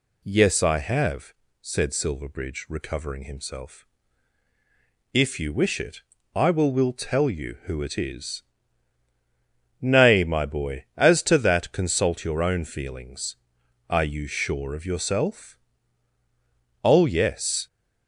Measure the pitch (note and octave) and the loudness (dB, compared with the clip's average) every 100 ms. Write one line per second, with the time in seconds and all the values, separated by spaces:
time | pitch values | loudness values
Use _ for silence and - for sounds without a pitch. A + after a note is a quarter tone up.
0 | _ _ G2 G2+ G#2 - F2 D#2 C#2+ C3 | _ _ 0 6 6 6 2 0 -2 -2
1 | A#2 C2+ - _ _ _ - - D2 - | -2 -4 -12 _ _ _ -8 -2 -2 -2
2 | D#2+ C2+ C#2 C#2 C2 - - D#2 - D#2 | -4 -6 -8 -8 -10 -10 -10 -10 -6 -8
3 | D2 C2+ C#2 C#2 - C2 B1+ - _ _ | -6 -10 -12 -12 -12 -12 -14 -20 _ _
4 | _ _ _ _ _ _ _ _ _ _ | _ _ _ _ _ _ _ _ _ _
5 | _ B2+ C3+ - D2+ D2+ F#2 - - - | _ 2 2 0 -6 -2 -2 -2 -8 -12
6 | _ _ _ F#2+ D3 D#3 D3 C3 B2+ B2 | _ _ _ -2 0 2 0 2 0 -2
7 | - B2+ D3 E2 B1 A1+ - D#2 C#2+ - | -4 0 0 -2 -10 -12 -8 -6 -4 -6
8 | C#2 B1+ - - _ _ _ _ _ _ | -6 -8 -12 -14 _ _ _ _ _ _
9 | _ _ _ _ _ _ _ _ B2+ C3 | _ _ _ _ _ _ _ _ 2 8
10 | B2 G2+ E2 D#2 D2 D2+ C#2+ C2+ _ - | 8 8 4 0 -2 -4 -6 -8 _ 4
11 | D3 E3+ - D#3+ G#2+ F2 - - F2+ - | 6 6 4 4 4 2 0 -4 -2 0
12 | F#2 E2 E2 D#2 F2 F2+ D#2 - C2+ B1+ | 0 0 -4 -2 0 0 -4 -8 -8 -10
13 | B1+ - - - _ _ _ _ _ E2+ | -16 -12 -12 -14 _ _ _ _ _ -2
14 | D2+ D2 C#2+ - - C#2+ C#2 D2+ F2 E2+ | -2 -4 -8 -6 -4 -4 -6 -8 -6 -6
15 | - G2 E3+ - - _ _ _ _ _ | -2 -2 -2 -6 -20 _ _ _ _ _
16 | _ _ _ _ _ _ _ _ G#2+ D#3+ | _ _ _ _ _ _ _ _ 4 6
17 | D#3+ E2 G#2 - - - - _ _ _ | 4 2 0 -2 -6 -6 -8 _ _ _